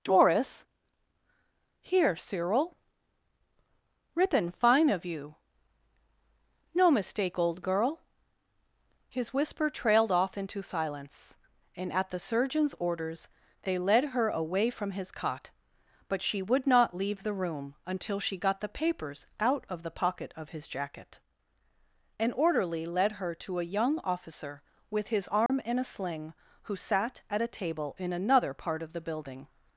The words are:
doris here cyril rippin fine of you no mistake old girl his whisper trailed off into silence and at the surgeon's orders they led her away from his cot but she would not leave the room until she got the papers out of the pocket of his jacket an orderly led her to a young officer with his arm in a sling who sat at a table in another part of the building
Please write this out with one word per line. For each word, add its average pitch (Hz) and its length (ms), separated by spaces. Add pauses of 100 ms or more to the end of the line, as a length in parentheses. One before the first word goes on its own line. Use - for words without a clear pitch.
doris 262 600 (1160)
here 302 340
cyril 208 640 (1400)
rippin 262 380
fine 277 360
of 185 160
you 151 320 (1400)
no 359 160
mistake 202 480
old 170 240
girl 208 380 (1080)
his - 240
whisper 302 360
trailed 220 400
off 185 280
into 196 240
silence 147 760 (400)
and 180 160
at 190 200
the 180 80
surgeon's 269 560
orders 165 520 (360)
they 185 140
led 240 380
her 226 140
away 185 400
from 202 220
his 185 200
cot - 380 (580)
but 190 140
she 196 200
would 247 240
not 247 300
leave 202 280
the 208 100
room 156 420 (100)
until 190 340
she 196 180
got 190 240
the 208 80
papers 285 560 (120)
out 254 300
of 170 140
the 165 100
pocket 180 420
of 156 160
his 151 160
jacket - 540 (960)
an 233 140
orderly 196 540
led 180 280
her 180 220
to 180 240
a 175 100
young 240 360
officer 156 560 (280)
with 214 180
his 202 200
arm 240 360
in 240 180
a 254 40
sling 160 520 (260)
who 202 140
sat 208 460 (100)
at 214 100
a 233 60
table 156 500
in 180 140
another 185 420
part 160 300
of 156 100
the 170 80
building 143 460 (280)